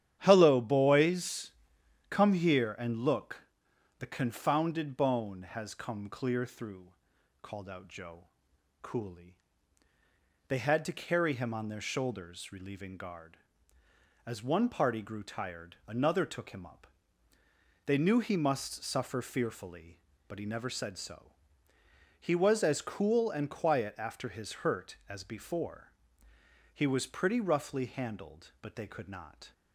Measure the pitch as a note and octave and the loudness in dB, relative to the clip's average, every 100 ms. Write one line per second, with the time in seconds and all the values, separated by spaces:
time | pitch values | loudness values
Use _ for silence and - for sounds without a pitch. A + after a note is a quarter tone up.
0 | _ _ F#3 G3 D#3+ B2+ A2 C#3 C#3 C#3+ | _ _ 8 12 12 8 4 4 8 8
1 | D#3+ F3+ - - - _ _ _ _ _ | 6 2 -6 -8 -10 _ _ _ _ _
2 | _ - G#3 F#3 E3+ C#3 A2+ G2+ A#2+ A2+ | _ 4 4 6 4 4 2 -2 -4 0
3 | C3+ A#2 - - _ _ _ _ _ _ | 0 0 -4 -18 _ _ _ _ _ _
4 | - - B2 - - D3+ E3 D#3+ D3+ C3 | -12 -4 -4 0 0 2 0 -2 -6 0
5 | C#3 B2 G#2+ F#2+ F#2+ A#2 G#2 - - G#2 | 2 2 -2 -10 -10 -10 -10 -10 -8 -8
6 | G2+ - C3 B2 B2+ - A2+ F#2+ F2+ _ | -8 -4 -2 -2 -4 -8 -12 -12 -18 _
7 | _ _ _ _ - G#2 G2 F#2 F#2 - | _ _ _ _ -12 -10 -10 -12 -14 -14
8 | F2+ E2+ _ _ _ _ _ _ - B2 | -14 -16 _ _ _ _ _ _ -6 -4
9 | G2+ E2+ F2 F#2+ _ _ _ _ _ _ | -4 -12 -20 _ _ _ _ _ _ _
10 | _ _ _ _ _ C3 A#2+ D#3 D3+ - | _ _ _ _ _ 0 2 2 0 -10
11 | - F3 E3 A#2+ A#2+ A2+ G#2+ G#2+ - - | 0 2 2 0 -4 -4 -6 -6 -4 -2
12 | C3 G2 E2+ F2 - F#2+ F#2 G2 F#2+ F#2 | -2 -4 -12 -14 -14 -12 -12 -12 -12 -12
13 | F#2 E2+ E2 - _ _ _ _ _ _ | -12 -12 -16 -20 _ _ _ _ _ _
14 | _ _ - A#2 B2 F3 A#3+ - C#3 A2+ | _ _ -10 -8 -2 0 0 2 0 0
15 | G#2 A2 G2+ - F#2+ E2+ E2+ - - A2+ | -8 -12 -10 -8 -8 -8 -16 -20 -8 0
16 | D3 F3+ D#3 - - G2+ E2 C#2 - _ | 2 2 -2 -6 -12 -14 -14 -18 -20 _
17 | _ _ _ _ _ _ _ _ - C#3+ | _ _ _ _ _ _ _ _ 0 4
18 | E3+ A#3+ A3 F#3+ C#3+ C3+ - - - C3+ | 6 4 4 2 2 0 -6 -10 -4 -4
19 | B2 B2+ - C3+ A#2 - F#2 E2+ E2 E2 | -2 -6 -4 -2 -2 -4 -14 -14 -18 -20
20 | _ _ _ G2+ G#2 A2+ B2 - A2 F#2 | _ _ _ -8 -6 -4 -6 -6 -8 -8
21 | - D#2+ - _ _ _ _ _ _ _ | -14 -14 -20 _ _ _ _ _ _ _
22 | _ _ - F3 G3 G#3+ E3 C#3+ - - | _ _ -2 4 4 6 2 2 -4 0
23 | G#3 A#3 A3+ D3 C#3+ - E3 C#3+ G#2+ - | 2 4 2 -2 -6 0 2 2 0 -6
24 | A2 - B2 G2+ G#2 - E3 G2+ - - | -8 -8 -10 -8 -10 -4 -2 -2 -6 -20
25 | - G2+ - A2 - E3+ A2 - - _ | -12 -12 -10 -12 -6 -6 -6 -10 -20 _
26 | _ _ - - _ _ _ - D3 C3 | _ _ -20 -20 _ _ _ -2 0 0
27 | - - F#3 A#3+ F#3+ D3 - C#3 B2+ - | -2 -2 0 0 2 0 0 -6 -4 -4
28 | B2 G#2 D#2 D2+ - _ A2 - G2+ - | -6 -6 -12 -16 -20 _ -14 -10 -10 -12
29 | F#2+ F#2+ D#2 - - _ _ | -12 -12 -14 -18 -20 _ _